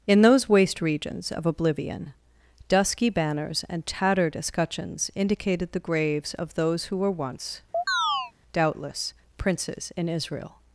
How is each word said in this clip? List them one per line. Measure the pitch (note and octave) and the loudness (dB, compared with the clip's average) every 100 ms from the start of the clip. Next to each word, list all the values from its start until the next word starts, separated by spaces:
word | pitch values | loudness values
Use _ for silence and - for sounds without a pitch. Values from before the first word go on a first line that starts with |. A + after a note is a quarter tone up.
| - | 6
In | G3+ | 8
those | A3 C4 - | 10 8 6
waste | G3+ F#3+ - | 6 6 2
regions | E3 D3+ - - - | -2 -2 -4 -8 -6
of | - | -2
oblivion, | D#3+ D#3 E3 C#3+ D3+ - - - _ _ _ _ - | -2 2 0 0 -4 -8 -10 -14 _ _ _ _ 2
dusky | F#3+ G3 - A#3 | 4 4 0 0
banners | F#3 D3+ D3 D3+ D#3+ - | 2 0 -2 -4 -6 -6
and | E3+ | -8
tattered | - - F#3+ F#3+ E3 | -8 -2 2 2 2
escutcheons | - - - E3 - F3 E3+ - | -2 -6 -2 -2 -4 -8 -6 -6
indicated | - G3 G#3 G3+ F3+ F3 | -2 0 0 0 -2 -2
the | F#3 | -6
graves | - D#3+ D#3 D3+ - | -2 0 0 0 -4
of | - D#3+ | -8 -6
those | - D#3+ E3+ | -2 0 0
who | - F#3 | -4 -2
were | G3 | -2
once, | F3 C3+ B2 - - _ E5+ F5+ - - - - _ _ | -2 -6 -8 -12 -12 _ -4 -2 0 0 -2 -6 _ _
doubtless, | F3 D#3 - C#3+ - - - _ - | 0 0 -2 -10 -8 -8 -10 _ -6
"princes | G3 E3+ - - - - | -4 -2 -6 -8 -10 -4
in | E3+ | -4
Israel." | E3 - D3 - - _ | -4 -4 -8 -10 -18 _